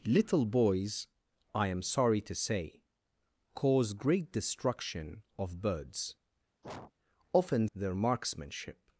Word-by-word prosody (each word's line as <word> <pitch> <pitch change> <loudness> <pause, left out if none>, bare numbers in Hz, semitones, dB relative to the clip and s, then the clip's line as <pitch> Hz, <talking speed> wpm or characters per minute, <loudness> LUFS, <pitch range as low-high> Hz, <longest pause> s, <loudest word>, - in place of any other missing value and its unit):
Little 195 - +4
boys, 105 -3 +2 0.5
I 105 -1 +2
am 90 -1 -3
sorry 110 +3 +4
to 100 -1 -10
say, - - -1 0.7
cause 130 -6 +3
great 150 - +1
destruction 90 -3 -3 0.2
of 90 -2 -6
birds, 80 - -3 1.2
often 140 -12 +4
their 95 -1 -4
marksmanship. 100 - -2
105 Hz, 100 wpm, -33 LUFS, 95-125 Hz, 1.2 s, Little